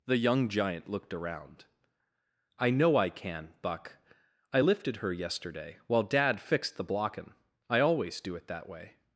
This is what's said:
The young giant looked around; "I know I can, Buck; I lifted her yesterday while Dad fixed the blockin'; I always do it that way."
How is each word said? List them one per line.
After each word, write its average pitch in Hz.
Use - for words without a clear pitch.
The 127
young 120
giant 98
looked 101
around; 80
"I 123
know 147
I 95
can, 82
Buck; -
I 131
lifted 147
her 98
yesterday 85
while 117
Dad 135
fixed -
the 95
blockin'; 101
I 120
always 139
do 90
it 82
that 85
way." 87